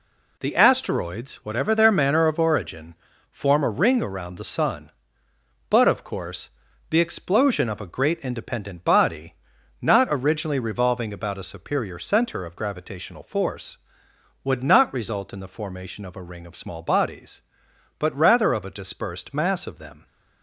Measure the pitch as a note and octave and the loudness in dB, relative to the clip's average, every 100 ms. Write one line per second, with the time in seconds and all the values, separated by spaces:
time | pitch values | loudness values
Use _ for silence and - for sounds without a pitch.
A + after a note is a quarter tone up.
0 | _ _ _ _ C#3+ D3 A3 B3+ - C3 | _ _ _ _ -4 4 4 4 0 -2
1 | F2 F#2+ C#3 - A2 A2 D#3+ A3 A3 F#3+ | -2 -6 -10 -10 -4 -2 0 4 4 6
2 | C#3 D#3 D#3+ D#3 E3 C#3+ F2 E2+ E2 - | 2 4 2 2 2 2 -2 -10 -14 -18
3 | _ _ _ - C#3+ G3+ B2+ G#2 G#3 B3+ | _ _ _ -2 2 4 2 2 2 2
4 | G#2+ F#2+ F2+ F2+ - - D3+ E2+ D2+ _ | 0 -4 -6 -8 -6 -2 -2 -2 -12 _
5 | _ _ _ _ _ _ _ A3+ A#3 A#2+ | _ _ _ _ _ _ _ 4 4 2
6 | - G2+ F2 - - _ _ _ _ D#3+ | -4 -6 -6 -8 -10 _ _ _ _ 2
7 | E3 - - G3+ C#4 - A#2 G#2+ F#2+ - | 2 -2 0 4 4 2 0 -2 -6 -2
8 | C#3+ E3+ C3 A#2 - A#2+ G2 F2 - G3 | 0 0 -4 -6 -4 -6 -4 -4 2 4
9 | C#3 D#2+ E2 _ _ _ _ _ C#3+ G#3+ | 4 -2 -14 _ _ _ _ _ 4 4
10 | A3+ C#3+ C3+ D#3 D#3 C#3 A2+ G#2 B2 A#2+ | 4 0 0 0 0 -2 -2 2 2 2
11 | A2+ G2+ G#2 G2 - F#2+ - D3 G#2 F2 | -2 -4 -4 -4 -6 -8 -4 -4 -2 -6
12 | - G#3+ A#3+ G2+ F2 - G#2+ F#2 - F#2 | 0 0 0 -4 -8 -4 -4 -4 -8 -10
13 | - E2 - G3 E3+ D2 - - _ _ | -10 -12 -4 -2 -2 -4 -12 -14 _ _
14 | _ _ _ _ C3+ A#2+ C3 G#3 C4+ C3+ | _ _ _ _ -2 0 4 4 4 -2
15 | G#2+ G#2 G2 G2 F#2+ - G2+ F#2 F#2 - | -2 -4 -4 -10 -10 -8 -8 -6 -10 -10
16 | G2 F2+ F2 F2 E2+ - G2 E2 E2 F#3 | -10 -10 -12 -12 -8 -8 -6 -8 0 0
17 | D3+ D2 - - _ _ _ _ _ _ | 0 -6 -16 -20 _ _ _ _ _ _
18 | D#3 C3+ E3 A#3 G3 A2+ F#2+ - F#2+ - | -4 4 4 6 4 0 -2 -8 -10 -6
19 | G#2 E2+ - C#3 F3 F#3+ - D#2 D2+ D2+ | -6 -6 -6 -2 -2 -2 -6 -10 -16 -16
20 | _ _ _ _ | _ _ _ _